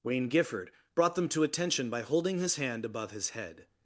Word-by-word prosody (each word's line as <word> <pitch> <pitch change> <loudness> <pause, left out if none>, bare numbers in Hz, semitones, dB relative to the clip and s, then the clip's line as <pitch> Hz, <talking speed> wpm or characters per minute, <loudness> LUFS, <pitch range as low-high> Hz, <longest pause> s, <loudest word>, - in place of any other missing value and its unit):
Wayne 125 +1 0
Gifford 165 +7 +1 0.2
brought 170 0 +4
them 180 -3 0
to 155 - +2
attention 155 -4 +1
by 120 +1 -3
holding 170 +9 +1
his 180 -1 +2
hand 125 -6 -3
above 110 -3 -6
his 105 -3 -3
head. - - -11
145 Hz, 205 wpm, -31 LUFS, 120-170 Hz, 0.2 s, brought